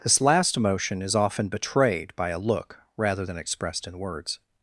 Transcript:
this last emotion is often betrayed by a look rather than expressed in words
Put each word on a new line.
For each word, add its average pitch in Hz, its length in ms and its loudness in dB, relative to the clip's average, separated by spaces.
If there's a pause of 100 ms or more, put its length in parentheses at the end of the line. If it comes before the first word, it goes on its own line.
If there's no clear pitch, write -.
this - 160 4
last 156 380 4
emotion 98 460 0
is 95 100 -2
often 104 340 2
betrayed 98 680 0
by 87 140 -2
a 87 100 -2
look 104 400 -2 (180)
rather 101 300 0
than 90 120 -8
expressed - 480 -6
in 90 140 -12
words 87 400 -8 (240)